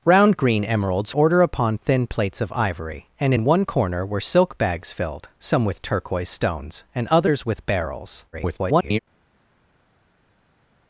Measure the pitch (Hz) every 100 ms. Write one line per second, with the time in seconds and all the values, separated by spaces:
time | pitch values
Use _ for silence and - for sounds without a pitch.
0 | 165 185 208 - 127 110 104 110 98 92
1 | 107 147 156 180 175 - 117 110 - 131
2 | 120 - 101 - 101 - 104 85 80 76
3 | _ _ 139 127 113 175 196 - 95 90
4 | 98 101 - 180 180 - 101 87 - -
5 | 82 71 - _ - 143 107 - - 98
6 | - 90 90 - 107 78 76 - _ 127
7 | 117 160 165 143 117 107 - 98 80 67
8 | 82 - - 80 90 - 95 156 - 107
9 | _ _ _ _ _ _ _ _ _ _
10 | _ _ _ _ _ _ _ _